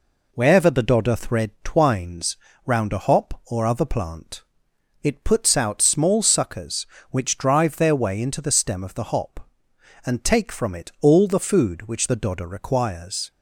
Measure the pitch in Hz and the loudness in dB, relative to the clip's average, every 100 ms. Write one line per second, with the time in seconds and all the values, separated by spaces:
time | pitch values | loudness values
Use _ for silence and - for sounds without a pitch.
0 | _ _ _ - 127 185 160 127 117 120 | _ _ _ 0 4 6 6 2 2 2
1 | 110 113 - 117 110 _ - 170 151 104 | 2 -2 -2 -2 -2 _ -2 2 4 2
2 | 87 85 - - _ _ - 117 107 98 | -6 -8 -8 -8 _ _ -2 0 0 -2
3 | - 170 - - - 117 113 120 151 - | 2 2 0 -14 -6 -2 -2 0 -2 -2
4 | 85 80 - - _ _ _ _ _ _ | -4 -10 -16 -20 _ _ _ _ _ _
5 | 147 139 - 220 - 147 110 - - - | -6 -4 0 0 2 0 -2 0 0 2
6 | 160 220 196 - 135 - 85 - - - | 2 2 2 0 -2 -8 -10 -10 -10 -20
7 | _ 127 131 - 131 147 165 - 160 143 | _ -6 -4 -2 2 2 2 0 0 2
8 | 107 98 127 147 147 - - 95 92 - | 0 -2 -4 -6 -2 -2 -2 -6 -8 -8
9 | 110 131 - - - _ _ _ _ - | -4 -4 -4 -14 -20 _ _ _ _ -12
10 | - 123 - 233 196 - 110 87 - _ | -6 -4 2 0 0 -6 -6 -6 -14 _
11 | 147 165 202 185 - 196 104 85 107 113 | 6 6 4 0 2 2 2 -2 -10 -6
12 | - 120 107 90 85 95 - 131 120 85 | -4 -2 -2 -6 -8 -12 -2 -2 -2 -6
13 | 87 - - _ | -10 -10 -10 _